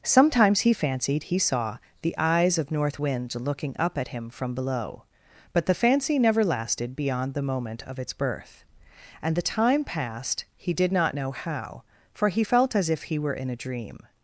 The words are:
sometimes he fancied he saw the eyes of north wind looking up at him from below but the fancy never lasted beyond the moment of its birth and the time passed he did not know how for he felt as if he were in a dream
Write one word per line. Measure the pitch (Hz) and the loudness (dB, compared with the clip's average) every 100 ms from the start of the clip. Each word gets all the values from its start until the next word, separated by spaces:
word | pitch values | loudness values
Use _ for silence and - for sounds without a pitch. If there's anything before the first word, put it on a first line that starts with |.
sometimes | - - 302 240 202 202 | 4 6 6 6 4 6
he | 233 | 2
fancied | 226 143 131 - 147 | 2 0 -2 -2 -2
he | - 180 | 0 -2
saw | - 127 110 107 _ _ | 0 0 -2 -8 _ _
the | 165 - | -4 0
eyes | 160 170 180 175 | 2 4 4 2
of | 139 | -2
north | 151 147 143 | 0 0 0
wind | 143 127 123 | -2 -2 -4
looking | 120 131 139 143 - | -4 -4 -4 -6 -2
up | 175 - | -2 -2
at | 131 | -4
him | 120 117 | -6 -10
from | - 127 | -6 -4
below | 123 131 127 92 - _ _ _ - - | -2 -2 -2 -4 -8 _ _ _ -20 -2
but | 175 | 0
the | - | 0
fancy | 180 240 277 - 285 | 2 4 2 2 2
never | 233 220 | 4 4
lasted | 202 120 117 - 120 | 2 0 -2 -4 -4
beyond | 131 139 127 135 | -2 -2 0 -2
the | 139 | -2
moment | 139 131 117 117 | -2 -2 -4 -8
of | - 131 | -8 -8
its | 127 | -8
birth | - 135 82 - - _ - - - - - | -2 -2 -2 -10 -20 _ -20 -20 -20 -20 -6
and | 165 | -2
the | 160 | 0
time | - - 226 294 | -2 2 4 2
passed | 294 170 120 113 127 - - | 0 -4 -4 -6 -6 -8 -10
he | _ - | _ -4
did | 165 180 | 0 2
not | 185 160 | 2 0
know | 143 135 | 0 -4
how | 135 170 143 107 - _ _ _ | -6 -6 -6 -6 -12 _ _ _
for | - 208 | -2 0
he | 175 | 2
felt | 220 247 262 | 4 4 4
as | 208 165 | 2 2
if | 156 | -2
he | - 151 | -2 -2
were | 147 | -2
in | - 131 | -2 -4
a | 123 | -6
dream | 131 123 110 - - _ | -6 -6 -8 -14 -20 _